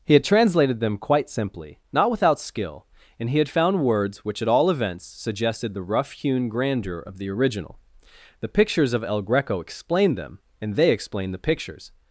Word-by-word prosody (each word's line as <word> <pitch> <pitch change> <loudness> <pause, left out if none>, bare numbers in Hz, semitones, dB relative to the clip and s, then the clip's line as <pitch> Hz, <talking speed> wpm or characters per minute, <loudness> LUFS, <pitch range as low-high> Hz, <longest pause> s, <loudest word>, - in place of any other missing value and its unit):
He 150 - +3
had 145 - +9
translated 175 - +4
them 110 -3 -1
quite 145 +8 +1
simply, 90 -9 -7
not - - +4
without - - +3
skill, - - -8 0.3
and 115 +1 -3
he 150 - +1
had 150 -2 +3
found 165 +2 +2
words 100 -4 0
which 105 +1 -6
at 115 - -1
all 145 - +5
events 110 - -2
suggested 115 0 -4
the 100 -1 -7
rough 110 +9 -1
hewn 130 -4 -1
grandeur 120 -7 -2
of 95 +3 -15
the 100 0 -7
original. 105 - -2 0.6
The - - -6
pictures 185 - +3
of 120 -2 0
El 105 -2 -2
Greco 130 +7 0
explained 175 -3 0
them, - - -11 0.2
and 105 -1 -5
they - - +5
explained 95 -2 -4
the 90 - -9
pictures. 155 - -4
115 Hz, 190 wpm, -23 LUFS, 100-145 Hz, 0.6 s, had